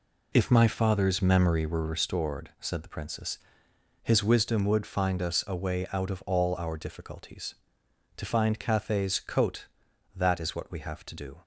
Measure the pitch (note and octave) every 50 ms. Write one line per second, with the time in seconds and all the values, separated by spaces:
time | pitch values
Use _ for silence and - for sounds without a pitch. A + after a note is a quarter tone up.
0 | _ _ _ _ _ _ _ B2 - - B2+ A#2 A#2 A2 - - A2+ A2 G#2+ G2+
1 | G2 F#2+ F2 - F#2 F#2 F#2 F#2 F2+ F2 E2 D#2+ D#2+ D#2 E2 E2 D#2+ D#2+ D#2+ -
2 | - - - F2 D#2+ D2+ C#2+ C#2+ D#2+ - _ _ - - F2+ D#2+ D#2 - - D#2+
3 | D2+ D2 - - - - - - _ _ _ _ _ _ _ _ _ _ _ _
4 | _ - A2+ G#2+ G#2 G#2 A#2+ A#2 - - A#2 G#2+ G2+ G2+ G#2+ G#2+ G2+ - - G2+
5 | F#2+ F#2+ F#2+ F2+ F2+ F2 E2+ - - - F#2+ F2 F#2+ F#2 F2+ F2+ F#2 - - F#2+
6 | F#2+ G2 F#2+ F2+ - - F#2 F2+ F2+ F2+ F2+ - F2 E2 D#2+ D#2 - - - -
7 | - - D#2+ E2 - - - - - - - _ _ _ _ _ _ _ _ _
8 | _ _ _ - G#2 - - A2+ A2 A2 G#2+ - - - A2 G#2+ - - A2 G2+
9 | G2 F#2+ - - - - - C#3 A#2+ G2 - - - - _ _ _ _ _ _
10 | _ _ _ F2+ F#2 F#2 F2+ - E2 D2+ - E2+ - - F2+ D#2+ - D#2+ D#2 -
11 | - - E2 D#2+ D2+ C2+ C#2 E2 -